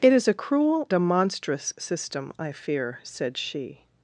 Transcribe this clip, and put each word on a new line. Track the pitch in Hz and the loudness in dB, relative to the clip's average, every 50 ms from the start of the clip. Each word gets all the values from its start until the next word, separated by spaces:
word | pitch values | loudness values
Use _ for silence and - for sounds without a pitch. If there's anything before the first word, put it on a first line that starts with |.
"It | - 254 269 | 8 8 8
is | 254 - | 8 4
a | 220 208 | 4 0
cruel | - - - 277 285 302 302 320 320 285 _ | 0 -2 0 2 2 4 2 2 0 0 _
a | 190 175 | 2 2
monstrous | 175 175 175 180 190 196 - - - - 139 143 - - - - | 2 4 4 2 2 0 -2 -4 -4 -4 -4 -4 -6 -10 -10 -10
system, | - - 180 160 - - - 143 135 143 - - | -8 -6 -6 -6 -6 -8 -10 -10 -10 -10 -10 -8
I | 165 151 | -8 -8
fear," | 147 - - - 147 139 127 120 127 - | -8 -8 -6 -4 -4 -2 -4 -6 -8 -10
said | - - - - 151 123 127 - | -16 -18 -8 -6 -6 -6 -4 -6
she. | - - - 147 131 - 143 _ _ _ _ _ | -10 -8 -8 -8 -10 -10 -14 _ _ _ _ _